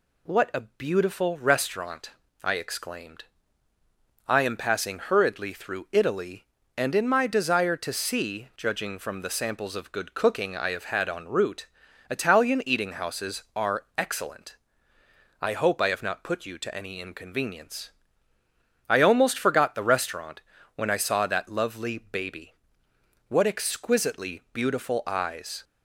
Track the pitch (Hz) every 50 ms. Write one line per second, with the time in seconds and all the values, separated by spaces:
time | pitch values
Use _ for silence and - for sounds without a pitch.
0 | _ _ _ _ _ - 175 185 - - - 131 113 - _ _ 131 143 175 196
1 | 190 190 - - 185 175 175 151 123 135 139 139 - - - 98 87 87 82 80
2 | - - - _ _ _ _ _ - 92 98 90 82 - - - - 87 87 87
3 | 85 82 82 - - _ _ _ _ _ _ _ _ _ _ _ _ _ _ _
4 | _ _ _ _ _ - 123 139 135 123 117 - - 120 113 107 - 101 92 90
5 | - - 185 202 196 131 - - 101 101 92 - - - 95 95 - _ - 208
6 | 202 156 104 95 90 90 92 98 _ _ _ _ _ _ _ - 127 135 151 202
7 | 226 247 262 262 262 240 208 214 170 156 175 175 180 175 170 160 - 151 127 -
8 | - - - 240 156 107 101 104 120 - _ - - 113 107 - 107 101 98 95
9 | - 110 98 95 90 90 - - 120 113 110 - 104 98 90 101 87 - - 101
10 | 90 - _ - - 233 226 - 101 95 92 90 - 92 92 90 - - - 104
11 | 95 92 85 85 82 82 120 175 208 113 - - - _ _ _ - _ _ -
12 | _ _ 131 - - 165 185 220 240 233 269 262 - 131 131 110 104 95 87 78
13 | 90 85 - - 98 95 98 - - _ _ 107 107 101 101 107 _ _ _ -
14 | 170 - - - 90 73 - - - - - _ _ _ _ _ _ _ _ _
15 | _ _ _ _ _ _ _ _ - 107 107 104 139 175 175 - 101 98 92 -
16 | 107 98 92 - _ - 123 - - 98 90 82 - - - 98 98 95 95 90
17 | 90 92 87 - 101 92 90 135 135 110 90 78 76 _ - - - - _ _
18 | _ _ _ _ _ _ _ _ _ _ _ _ _ _ _ _ _ - 113 127
19 | 147 185 233 247 262 254 - - - 196 147 156 147 - - 113 101 113 127 127
20 | - - - 87 82 78 78 - _ _ _ - - _ _ - 110 107 101 101
21 | - - 107 101 104 92 92 90 - - 107 107 113 117 110 110 113 120 117 110
22 | - - - 95 92 95 - 80 80 _ _ _ _ _ _ _ _ _ _ _
23 | _ _ _ _ _ _ 120 160 202 214 190 - - - - - - - 240 240
24 | - 135 - - 95 92 85 - _ _ _ 120 120 131 131 170 - - 123 117
25 | - - 98 95 90 85 82 82 78 - - - - _ _ _